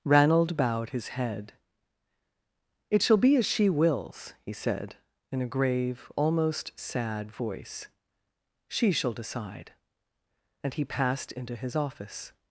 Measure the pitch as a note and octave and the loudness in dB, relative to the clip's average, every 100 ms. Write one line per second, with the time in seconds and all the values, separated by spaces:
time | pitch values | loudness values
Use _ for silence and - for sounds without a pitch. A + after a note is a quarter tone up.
0 | C#3+ C#3+ D3 E3 E3 D3+ B2+ A#2 A2+ B2 | 6 6 8 6 2 0 0 0 -2 -6
1 | - - A#2+ G#2+ G#2 _ _ _ _ _ | -6 -4 -2 -4 -10 _ _ _ _ _
2 | _ _ _ _ _ _ _ _ _ G#3 | _ _ _ _ _ _ _ _ _ 0
3 | - G#3+ B3 C#4 G3+ - G3+ D3+ E3 A#2+ | 4 6 6 4 2 2 2 4 2 2
4 | F2 - - - - G#2+ A#2+ G#2 G#2 - | -6 -14 -18 -12 -10 -4 -2 -2 -6 -12
5 | _ _ _ C3 B2 C3 C3+ B2+ B2 B2 | _ _ _ -4 -2 0 0 2 -2 -4
6 | - - D#3 E3 D#3+ D#3 - - - B2 | -8 0 2 2 0 -2 -10 -14 -8 -4
7 | A2+ G#2+ G#2+ - A2+ E2 - - - _ | -4 -6 -8 -6 -6 -6 -10 -16 -16 _
8 | _ _ _ _ _ _ _ - A3 E3 | _ _ _ _ _ _ _ 0 2 2
9 | C3 A2+ A2 B2 G#2 G2+ - _ _ _ | -2 -4 -8 -8 -8 -10 -14 _ _ _
10 | _ _ _ _ _ _ C#3 C3+ C#3+ - | _ _ _ _ _ _ -6 -4 -6 -2
11 | B2+ C3+ - - B2 A#2 B2 D3+ C#3+ - | 0 -2 -6 -10 -8 -6 -4 -2 -4 -6
12 | G2+ - - _ _ | -14 -12 -16 _ _